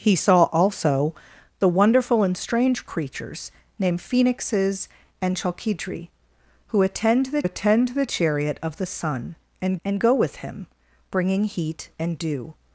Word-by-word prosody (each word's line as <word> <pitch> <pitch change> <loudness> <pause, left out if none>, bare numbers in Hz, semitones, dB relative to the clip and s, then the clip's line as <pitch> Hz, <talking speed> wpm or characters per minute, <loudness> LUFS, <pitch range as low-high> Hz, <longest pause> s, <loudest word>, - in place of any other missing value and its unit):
He 210 -3 +5
saw 180 -1 +6
also 160 -5 +1 0.5
the 190 - +5
wonderful 220 +5 +4
and 185 -2 +1
strange 245 +6 0
creatures 155 0 -7 0.3
named 180 -4 0
phoenixes 235 -6 0 0.3
and 185 0 0
chalkidri, 175 -2 -4 0.6
who 210 -4 +3
attend 225 +7 +2
the 295 +2 -1
attend 215 +5 +2
the 275 +1 -1
chariot 150 - 0
of 160 -1 -6
the 190 - -3
sun, 155 -5 -5 0.2
and 185 0 -1
and 200 0 -2
go 235 +2 +5
with - - 0
him, - - -11 0.4
bringing 190 +2 +1
heat 165 -6 -5
and 165 0 -4
dew. 155 -2 -5
190 Hz, 140 wpm, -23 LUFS, 165-220 Hz, 0.6 s, saw